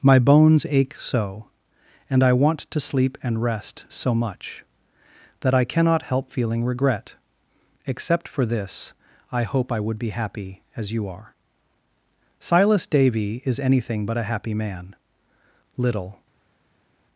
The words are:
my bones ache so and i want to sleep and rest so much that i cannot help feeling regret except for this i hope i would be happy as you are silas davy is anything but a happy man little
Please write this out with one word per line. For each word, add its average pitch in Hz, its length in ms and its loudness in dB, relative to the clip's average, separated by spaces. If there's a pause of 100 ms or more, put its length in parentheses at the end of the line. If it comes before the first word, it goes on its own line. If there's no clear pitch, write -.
my 135 140 8
bones 151 500 6
ache 135 300 0
so 104 480 -4 (640)
and 131 140 4
i 127 100 4
want 147 280 2 (100)
to - 80 -2
sleep 131 420 -2
and 113 220 -2
rest 113 460 -6
so - 260 -2
much 113 480 -6 (800)
that 127 120 0
i 127 120 4
cannot 165 380 2
help 131 280 -4
feeling 117 360 -2
regret 123 500 -2 (720)
except - 420 -4
for 131 160 -2
this 107 480 -6 (400)
i 120 120 0
hope 127 280 -2
i 110 80 -2
would 110 160 -4
be 110 140 -6
happy 98 500 -8 (160)
as 107 160 -6
you 107 160 -4
are 98 240 -14 (1040)
silas 196 480 2
davy 117 600 0
is 123 120 -2
anything 127 460 0
but 113 140 -4
a 107 100 -4
happy 110 240 -6
man 95 420 -6 (840)
little 104 420 -2 (960)